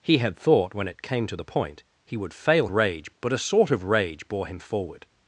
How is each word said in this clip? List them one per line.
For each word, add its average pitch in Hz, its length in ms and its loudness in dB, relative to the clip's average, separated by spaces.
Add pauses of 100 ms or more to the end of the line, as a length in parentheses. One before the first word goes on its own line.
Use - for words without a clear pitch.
He 165 140 4
had 117 180 0
thought, 107 380 2
when 101 140 -4
it - 160 -12
came 117 240 -2
to - 80 -8
the 85 100 -12
point, 76 380 -6 (200)
he - 140 -10
would 95 160 -8
fail 156 380 2
rage; 95 500 0
but 120 100 -2
a 131 60 -2
sort 196 340 2
of 98 140 0
rage 95 420 0
bore 98 200 -4
him 95 120 -10
forward. - 460 -8 (220)